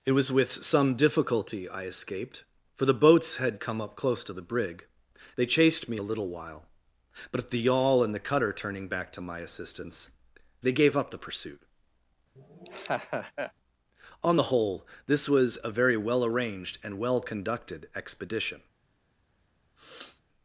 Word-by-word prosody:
It 135 - +1
was 135 0 +5
with 130 -1 0
some 140 -5 +6
difficulty 120 - 0
I 95 - -9
escaped, 95 -1 0 0.3
for 135 - -2
the 135 - +6
boats 160 +4 +7
had 125 -5 -3
come 115 -2 -6
up 105 -1 -9
close 125 -4 -2
to 100 - -6
the 95 - -12
brig; 90 -3 -5 0.5
they 125 - 0
chased 160 +3 +6
me 115 - -5
a 105 - -6
little 105 -1 -5
while, 80 -3 -13 0.7
but - - -3
at - - -14
the 120 - -2
yawl 130 +1 +3
and 105 -2 -4
the 105 - -6
cutter 140 -1 -1
turning 100 -2 -8
back 90 -1 -6
to - - -9
my 85 -1 -10
assistance, 85 - -2 0.5
they 130 +1 +1
gave 145 +1 +4
up 140 - -3
the - - -11
pursuit. 70 - -8 2.6
On 170 0 +3
the - - +4
whole, 110 -8 -1 0.2
this 145 +1 +4
was 130 -5 +4
a 115 - -6
very 125 +1 +3
well 120 +4 -1
arranged 115 -6 -3
and 100 -2 -10
well 125 +1 0
conducted 105 -4 -7
expedition. - - -4
120 Hz, 155 wpm, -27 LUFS, 100-135 Hz, 2.6 s, boats